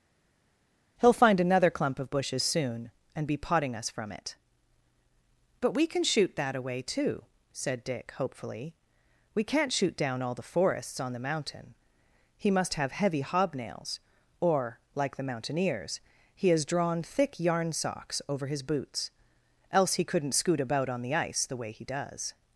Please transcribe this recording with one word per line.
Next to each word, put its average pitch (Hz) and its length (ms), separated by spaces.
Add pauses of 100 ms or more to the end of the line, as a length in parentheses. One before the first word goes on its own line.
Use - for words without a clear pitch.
(1000)
He'll 240 140
find 214 260
another 180 300
clump 143 300
of 131 120
bushes 131 320
soon 117 460 (260)
and 156 120
be 147 100
potting 147 380
us 110 140
from 107 220
it." - 240 (1300)
"But 208 140
we 302 100
can 349 180
shoot - 320
that 135 200
away 127 260
too," - 440 (260)
said 127 320
Dick - 300
hopefully. 120 600 (600)
"We 220 80
can't 285 300
shoot 180 220
down 131 280
all 123 120
the 117 80
forests - 560
on 127 140
the 120 60
mountain. 131 560 (640)
He 214 100
must 185 260
have 139 160
heavy 170 300
hobnails, 139 760 (420)
or, 139 380 (160)
like 143 220
the 139 60
mountaineers, 135 760 (320)
he - 160
has 156 160
drawn 170 380
thick - 360
yarn 165 340
socks - 540
over 139 200
his 143 160
boots, - 480 (600)
else 190 240
he 180 100
couldn't 147 300
scoot 160 260
about 131 280
on 123 140
the 127 120
ice 131 300
the 131 120
way 113 140
he 110 140
does." 131 480 (240)